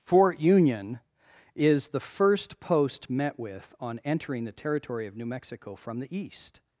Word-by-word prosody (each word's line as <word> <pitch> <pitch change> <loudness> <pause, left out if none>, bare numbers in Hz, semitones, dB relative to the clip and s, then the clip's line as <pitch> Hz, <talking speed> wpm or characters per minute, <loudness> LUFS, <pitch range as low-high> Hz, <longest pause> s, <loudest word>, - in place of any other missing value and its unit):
Fort 180 -2 +6
Union 135 - +4 0.6
is 150 -1 +3
the 140 -2 -3
first 200 +7 +1
post 145 -8 0
met 140 +1 -2
with 100 -5 -12
on 115 -2 -8
entering 145 -5 -3
the 110 - -9
Territory 125 -2 -4
of 100 - -17
New 115 +1 -10
Mexico 120 -4 -10
from 115 +5 -10
the 140 +8 -8
east. 200 - -10
135 Hz, 160 wpm, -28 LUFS, 115-155 Hz, 0.6 s, Fort